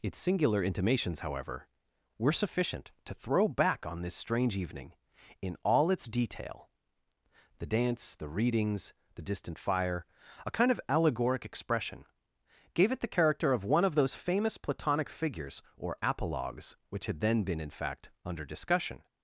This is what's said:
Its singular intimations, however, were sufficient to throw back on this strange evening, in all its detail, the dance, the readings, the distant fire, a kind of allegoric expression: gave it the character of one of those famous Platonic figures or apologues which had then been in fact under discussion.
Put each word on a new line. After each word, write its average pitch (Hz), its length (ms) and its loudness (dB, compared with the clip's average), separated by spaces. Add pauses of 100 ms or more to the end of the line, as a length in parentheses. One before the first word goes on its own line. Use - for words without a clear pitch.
Its 104 140 -2
singular 147 460 4
intimations, 95 560 0
however, 67 480 -6 (500)
were 127 160 2
sufficient - 580 -2 (140)
to - 80 -8
throw 175 340 0
back 156 380 0
on 85 160 -6
this 87 140 -4
strange 117 420 0
evening, 73 360 -6 (500)
in 92 200 -4
all 139 280 4
its 185 160 -2
detail, - 640 -4 (880)
the 82 80 -6
dance, 117 500 0
the 76 140 -8
readings, 107 680 2 (220)
the 85 60 -8
distant 87 360 -4
fire, 92 480 0 (400)
a - 60 -4
kind 247 180 4
of 220 180 0
allegoric 127 560 2
expression: - 600 -4 (720)
gave 214 180 4
it 254 80 -4
the - 160 -4
character 151 380 4
of 104 120 0
one 147 180 4
of 175 120 2
those 135 180 4
famous 208 460 0
Platonic 147 500 -2
figures 85 540 -6 (140)
or 87 260 -4
apologues 73 720 -4 (140)
which - 180 -6
had 80 140 -4
then 110 240 4
been 82 160 -2
in 76 100 -6
fact - 400 -8 (140)
under 80 200 -4
discussion. - 600 -4 (180)